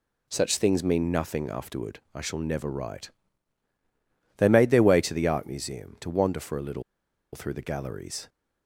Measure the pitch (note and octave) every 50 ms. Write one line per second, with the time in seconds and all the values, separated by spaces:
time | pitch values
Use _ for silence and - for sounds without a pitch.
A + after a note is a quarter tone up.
0 | _ _ _ _ _ _ - - - - - - - G2+ F#2+ F2 E2+ F2+ F2 E2+
1 | E2+ F2 F2 E2 D#2+ - - D2+ D2+ B1+ G1+ B1+ - - - C2+ A1+ G#1 G#1 -
2 | _ _ _ D2 D#2+ - - D#2+ D#2+ D#2+ D#2 D2+ D2 D2 C2+ C#2 B1+ A1+ G1+ G1+
3 | - - _ _ _ _ _ _ _ _ _ _ _ _ _ _ _ _ _ _
4 | _ _ _ _ _ _ _ - G#2 G2+ A2 A2+ A#2+ A#2+ B2+ B2 A2 G2+ F#2 F2
5 | E2+ - D#2+ E2 E2 E2+ D#2 C#2+ - - C#2 C#2 - - C2 A#1+ G1+ G1+ - _
6 | - F2 E2+ F#2+ F#2+ F#2+ F2 - - - D#2 C#2+ C#2+ C#2+ C#2 C2 - _ _ _
7 | _ _ _ _ _ _ - - - - C2+ D2 C#2 - D2+ C#2 C2+ B1+ G#1 G1+
8 | G1+ G1+ - - - _ _ _ _ _ _ _ _